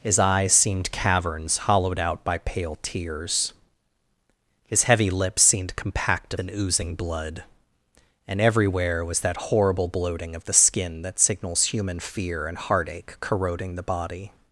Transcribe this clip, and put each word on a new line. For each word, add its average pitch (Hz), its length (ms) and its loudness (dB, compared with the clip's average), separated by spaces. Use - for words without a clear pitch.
His 107 160 0
eyes 95 340 4
seemed 95 400 2
caverns 85 640 0
hollowed 92 300 4
out 85 240 -2
by 87 160 -2
pale 82 420 -6
tears; 82 720 -4
his - 180 2
heavy 107 280 6
lips 92 320 2
seemed 92 320 4
compact - 580 -2
of 92 80 -4
and 92 140 -6
oozing 95 440 -2
blood; 82 480 -6
and 98 120 -4
everywhere 92 640 2
was 85 180 -2
that - 280 -4
horrible 95 380 2
bloating 85 480 -4
of 82 100 -12
the 95 80 -4
skin 85 480 2
that 92 160 -10
signals - 480 0
human 95 340 -4
fear 85 460 -6
and 82 140 -8
heartache 85 600 -2
corroding 92 540 -2
the 90 60 -6
body. 87 520 -6